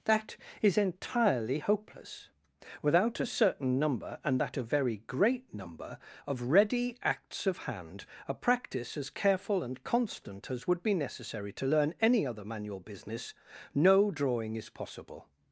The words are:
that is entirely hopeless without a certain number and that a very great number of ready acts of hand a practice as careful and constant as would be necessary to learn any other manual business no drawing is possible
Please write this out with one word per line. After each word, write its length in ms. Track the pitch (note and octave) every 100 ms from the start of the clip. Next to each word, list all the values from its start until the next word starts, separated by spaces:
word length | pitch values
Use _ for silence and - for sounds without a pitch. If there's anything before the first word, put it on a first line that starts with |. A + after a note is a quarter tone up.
that 320 | - G#3+ - - - -
is 160 | G#3 F3+
entirely 800 | G3 - - A#3+ A3+ B2+ A2 D3
hopeless 720 | - G#3 - - - - - _ _ _ - -
without 380 | D3 E3 A3+ A#3
a 40 |
certain 540 | B2 - G3+ - C3 B2+
number 400 | D3+ A#2 F2 A#2
and 180 | D#3 C3
that 180 | C#3+ -
a 60 |
very 340 | A#2 D3 C3 G#2+
great 560 | - C3 G#3+ B3+ _
number 460 | G#2 F2 D#2+ D#2+ - - - -
of 160 | B2+
ready 560 | B2 E3+ G#3+ A#3+ B3 -
acts 440 | D#3 - _ - G3
of 120 | F3+
hand 460 | - G2+ E2 F#2+ - - -
a 60 |
practice 640 | C3 - B3 - B2+ B2 D#3
as 140 | C3+
careful 500 | - G3 F#3+ - G3
and 220 | B2 C3
constant 680 | - A#3+ A#3+ - - G2 -
as 160 | B2+ -
would 160 | F3
be 120 | A3
necessary 580 | F#3+ C#3 - A#2 A2 G2+
to 140 | - C3+
learn 260 | D3+ D3 -
any 260 | A3 B3 C#3
other 180 | G#2+
manual 360 | G2+ A2 G#2 G2
business 540 | G2+ G2 - A#2 - - - - -
no 360 | C#3+ F3 F#3+ G#3
drawing 460 | D3+ C#3 A#2+ A2 A2+
is 140 | -
possible 600 | - G#2+ - - D#2 - _ _